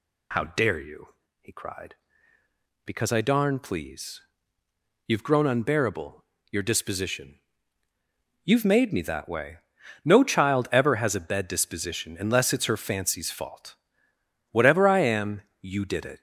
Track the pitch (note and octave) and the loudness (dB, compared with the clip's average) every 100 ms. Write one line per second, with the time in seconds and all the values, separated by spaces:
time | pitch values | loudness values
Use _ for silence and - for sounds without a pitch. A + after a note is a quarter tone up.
0 | _ _ _ - D#2 - A2 D#2+ D2 D2+ | _ _ _ -4 -4 0 0 0 -8 -18
1 | - _ _ _ - - - - E2+ - | -20 _ _ _ -20 -14 -14 -14 -18 -20
2 | _ _ _ _ _ _ _ _ - - | _ _ _ _ _ _ _ _ -14 -6
3 | A2+ A2+ A2 C#3 C#3+ C3+ - F2 C#2+ C#2 | -2 0 2 0 0 -4 -4 -8 -8 -14
4 | - - _ _ _ _ _ _ _ _ | -14 -16 _ _ _ _ _ _ _ _
5 | - G#2+ - D3+ D3 A#2+ A2 D3+ B2 E2 | -4 -4 2 2 4 0 0 0 0 -4
6 | D2 - _ _ _ G2+ G2+ A2 - F#2+ | -12 -16 _ _ _ -4 0 -2 -2 -6
7 | F#2 - C#2 C#2+ _ _ _ _ _ _ | -6 -6 -14 _ _ _ _ _ _ _
8 | _ _ _ _ - A#3 G3+ G#3+ B3+ G2+ | _ _ _ _ 2 2 4 4 2 -2
9 | E2+ D#2 - E2 D2 E2 _ _ - - | -2 -6 -6 -8 -8 -16 _ _ -20 -8
10 | C#3+ A3 C4+ - C#3+ C3 A#2+ B2 C#3+ A2+ | 6 6 6 4 4 2 4 4 4 2
11 | A2+ F#2+ E2 G2+ F#2 F2+ - F2 F2 E2 | 0 -2 -4 -6 -4 -4 -4 -6 -8 -10
12 | D#2+ E2 G#2+ B2 B2+ C#3 - A2 - G2 | -12 -6 2 2 2 -2 -2 -4 -2 -4
13 | F#2 - E2 - - - - - _ _ | -4 -6 -8 -8 -12 -12 -20 -20 _ _
14 | _ _ _ _ _ A2+ B2 E3 G3 F#3+ | _ _ _ _ _ 4 6 6 4 4
15 | C3+ A2 G#2 G#2 _ _ F#2+ G2 F#2+ F2 | 2 0 -4 -8 _ _ -6 -6 -2 -4
16 | - D2+ | -6 -14